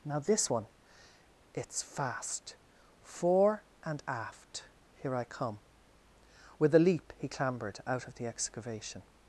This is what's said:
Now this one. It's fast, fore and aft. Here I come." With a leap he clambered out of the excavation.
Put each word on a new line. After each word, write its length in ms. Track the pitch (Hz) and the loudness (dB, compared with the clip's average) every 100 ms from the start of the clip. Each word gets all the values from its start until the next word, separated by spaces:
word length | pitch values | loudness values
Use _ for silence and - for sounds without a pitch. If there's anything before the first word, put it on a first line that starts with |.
Now 160 | 147 143 | -4 -4
this 320 | 139 214 - | 2 2 2
one. 180 | 120 104 _ - - - - _ _ _ | 0 -2 _ -20 -20 -20 -20 _ _ _
It's 300 | - 123 - | -12 -8 -8
fast, 720 | - - 135 - - - - - _ _ - _ | -8 -4 -4 -4 -8 -10 -12 -20 _ _ -20 _
fore 640 | - - 175 185 202 214 - _ | -20 -2 4 6 6 2 -8 _
and 200 | 165 147 - | -8 -6 -6
aft. 580 | 123 104 - - - - _ _ | -6 -8 -12 -16 -16 -16 _ _
Here 220 | - 143 | -10 -4
I 100 | 127 | -4
come." 340 | 117 - 123 107 - - _ _ _ - - - - - | -6 -6 -6 -6 -16 -20 _ _ _ -20 -20 -20 -20 2
With 160 | 151 | 6
a 40 | 160 | 8
leap 340 | 175 170 - - | 8 4 -4 -10
he 120 | 135 | -10
clambered 500 | - 135 123 107 - - | -2 -2 -2 -8 -8 -4
out 200 | 127 - | -4 -4
of 80 | |
the 120 | - 117 | -8 -8
excavation. 760 | - - - 117 110 - 98 - - | -6 -8 -8 -10 -10 -10 -14 -18 -20